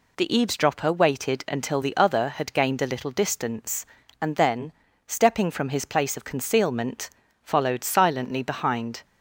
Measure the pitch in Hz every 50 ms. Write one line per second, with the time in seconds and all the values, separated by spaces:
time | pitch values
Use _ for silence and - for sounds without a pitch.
0 | _ _ _ - - - - 233 240 196 - - 165 147 - - - 156 170 175
1 | 180 151 139 - - - 131 131 - - - 139 123 - 147 139 135 139 - -
2 | 190 196 139 113 120 143 - - 151 - _ 147 135 131 135 127 139 127 127 123
3 | - 143 123 - 208 - - _ 123 117 117 220 _ - - - - _ - _
4 | _ - _ _ 160 156 151 - 165 131 117 120 135 156 _ _ _ _ _ _
5 | _ - - - 226 226 226 - 202 170 - - 143 131 139 139 - _ - 156
6 | 143 135 - - - - - 135 - - - 226 202 160 123 117 117 131 - -
7 | - - _ _ _ _ _ _ _ - - 151 135 127 127 123 - - - 190
8 | 185 175 143 127 127 127 127 131 127 - 139 - - 139 123 117 117 117 117 -
9 | - _ _ _